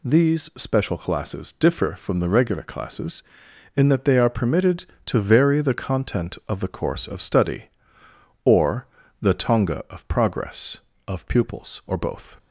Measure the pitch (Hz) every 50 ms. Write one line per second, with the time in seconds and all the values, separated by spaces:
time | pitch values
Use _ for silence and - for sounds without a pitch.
0 | - 123 135 170 170 160 160 160 - - _ - - - - 107 101 - 92 -
1 | - - 85 71 - - - 76 - - - _ - 170 170 - 101 78 87 -
2 | - - 92 90 87 87 95 120 127 113 95 76 - - - - 53 - - -
3 | - 165 - - _ _ _ - - - - - _ - _ 139 139 139 139 127
4 | - 143 131 123 120 120 - - 127 120 143 180 185 185 175 175 - _ _ _
5 | _ - - 113 101 101 110 120 139 143 143 151 147 143 123 - - - 135 131
6 | 131 - - 98 85 85 - - _ - 107 98 95 92 - - 82 71 71 -
7 | - - - 90 - - - 135 104 - 65 - - _ _ _ _ _ _ _
8 | - - _ _ _ _ _ _ _ 131 110 90 76 71 95 123 - _ _ _
9 | _ _ _ _ - 98 92 - - - 120 113 101 82 76 - - _ - -
10 | _ _ - 123 117 101 82 - - - - - - - - - _ _ _ _
11 | _ - 95 92 - - - 123 117 - - - - - - - _ - 92 85
12 | 87 73 - - - - - - _ _